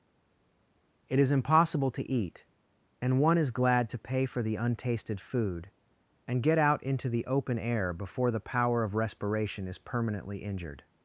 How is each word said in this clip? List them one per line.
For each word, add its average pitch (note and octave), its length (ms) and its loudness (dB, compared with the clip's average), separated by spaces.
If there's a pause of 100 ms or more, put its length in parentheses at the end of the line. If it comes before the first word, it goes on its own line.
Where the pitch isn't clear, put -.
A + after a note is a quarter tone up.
(1080)
It C3 100 2
is C3+ 120 6
impossible C#3+ 600 2
to - 180 -6
eat, A2 360 -2 (560)
and B2+ 180 2
one E3 180 4
is C#3+ 140 2
glad B2 380 2
to - 80 -8
pay C3 300 -2
for B2 160 -4
the A2 120 0
untasted A2+ 640 -2
food F#2+ 520 -4 (560)
and B2 160 -2
get D#3+ 160 4
out D3 240 2
into C3+ 260 -2
the A#2 160 -2
open C3+ 320 -2
air G#2+ 340 0
before G2+ 400 -2
the A2 80 -2
power A#2+ 440 0
of G#2 120 -4
respiration G#2+ 720 -2
is F2+ 120 -8
permanently G#2 600 -4
injured. F2 440 -8 (220)